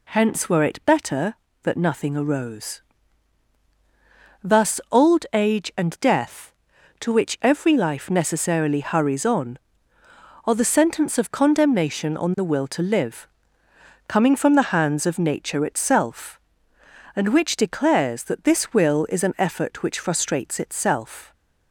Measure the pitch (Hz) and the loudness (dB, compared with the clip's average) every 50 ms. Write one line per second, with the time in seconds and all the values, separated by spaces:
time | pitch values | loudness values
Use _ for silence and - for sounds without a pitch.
0 | _ - - 214 226 220 - - - - 185 156 151 139 - - _ - 311 311 | _ -2 0 2 2 2 0 -4 -2 0 2 2 2 0 -2 -2 _ 2 2 2
1 | - - 147 131 151 208 - _ _ _ _ _ _ 165 - - 175 170 135 - | 0 -4 -4 -4 -4 -4 -6 _ _ _ _ _ _ -4 -2 0 0 -2 -2 -2
2 | - 147 143 147 147 151 147 135 127 117 110 107 - - - - _ _ _ _ | -6 -4 -4 -2 -2 -2 -2 -4 -4 -8 -12 -12 -12 -14 -14 -14 _ _ _ _
3 | _ _ _ _ _ _ _ _ _ _ _ _ _ _ _ _ _ _ _ _ | _ _ _ _ _ _ _ _ _ _ _ _ _ _ _ _ _ _ _ _
4 | _ _ _ _ - _ _ _ - 180 214 220 214 - - - - _ - 233 | _ _ _ _ -20 _ _ _ -2 2 2 4 4 2 -4 -8 -8 _ 4 4
5 | 285 339 339 320 - - - 214 208 214 220 214 - - _ - 175 170 - _ | 6 6 4 2 0 -2 -2 0 0 2 0 -2 -4 -6 _ -2 -2 -2 -2 _
6 | - 262 202 135 120 - - - - _ _ _ _ _ _ _ _ _ _ _ | 0 2 2 2 -2 -6 -12 -20 -20 _ _ _ _ _ _ _ _ _ _ _
7 | - 233 226 226 - - - _ - 240 294 - - 339 311 262 185 156 147 135 | -6 0 0 0 0 0 -6 _ 2 2 2 2 2 2 2 2 2 0 -2 -6
8 | - - 180 185 156 - 170 156 - 180 170 160 156 151 147 143 143 - - 165 | -4 -2 0 0 0 0 -4 -4 -2 -2 0 0 0 0 -2 -2 -4 -2 -2 0
9 | 151 143 135 139 - 233 240 185 127 120 123 - _ _ _ _ _ _ _ _ | 0 0 -2 0 0 0 0 0 -2 -6 -12 -16 _ _ _ _ _ _ _ _
10 | _ _ - - - - - - _ 220 233 214 240 - - 294 311 339 - - | _ _ -20 -20 -20 -20 -20 -8 _ -2 0 0 0 2 2 2 2 2 2 0
11 | 302 - - - 214 - - - 269 294 302 311 302 294 262 196 160 143 - - | -2 -2 0 -4 -4 -4 -2 0 2 2 4 4 4 2 2 2 0 -2 -4 -4
12 | - 151 156 - - 175 180 190 190 170 151 139 135 131 - - 170 190 226 202 | -4 -4 -4 -2 -2 -2 -2 -2 0 0 0 0 -2 -4 -4 -4 -2 0 0 0
13 | 135 113 - - - _ _ _ _ _ _ _ _ _ _ _ - - _ _ | 0 -2 -8 -14 -20 _ _ _ _ _ _ _ _ _ _ _ -20 -20 _ _
14 | _ - - 214 233 262 277 - - 285 294 285 - - - 170 156 147 147 151 | _ -2 0 2 4 4 4 4 4 4 4 4 2 2 0 0 2 2 0 0
15 | - 175 165 - 175 156 143 - - - - 143 151 - _ - - - 269 220 | -2 -2 -2 0 0 0 -2 -2 -6 -4 -2 -2 -2 -2 _ -6 0 2 2 2
16 | 143 113 - - - - - _ _ _ _ _ _ _ _ _ _ _ - - | 2 0 -6 -14 -18 -18 -20 _ _ _ _ _ _ _ _ _ _ _ -20 -20
17 | - - _ 202 196 202 233 330 330 - - - 220 185 - - 254 320 311 196 | -20 -10 _ -2 -2 2 2 2 0 0 -2 -2 -2 -2 -2 -2 0 2 2 2
18 | 143 123 117 127 - - - - _ 294 330 - - - - 220 170 147 147 151 | 2 0 -4 -8 -6 -6 -8 -2 _ 0 2 2 -2 0 2 2 4 4 2 0
19 | 156 - - 180 196 190 - - 190 160 - - 160 - - - - - - - | 0 -2 -2 -2 -2 -2 0 0 -2 -2 -2 -4 -6 -6 -4 -6 -6 -6 -6 -6
20 | - 185 165 - - - 160 139 - - - - - _ - - - 208 156 117 | -6 -4 -4 -4 -4 -2 -4 -4 -4 -6 -8 -8 -8 _ -8 -4 -2 0 -2 -2
21 | 113 - - - - - _ _ _ _ _ _ _ _ | -4 -12 -18 -20 -20 -20 _ _ _ _ _ _ _ _